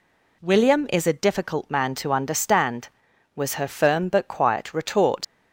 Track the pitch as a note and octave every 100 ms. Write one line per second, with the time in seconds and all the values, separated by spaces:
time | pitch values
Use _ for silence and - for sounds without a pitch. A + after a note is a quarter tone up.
0 | _ _ _ _ E3+ G3 B3 D4 C#4+ F3
1 | E3+ D3+ G3+ G3 - D#3 - C#3 C3 C3
2 | D3+ C3+ C#3 D#3 - G3 C3+ A#2+ - _
3 | _ _ _ - C#3 - C#3 - D3+ D#3
4 | F3+ G3 - - C3 G#2+ - D#3 - G#3
5 | D#3+ - - _ _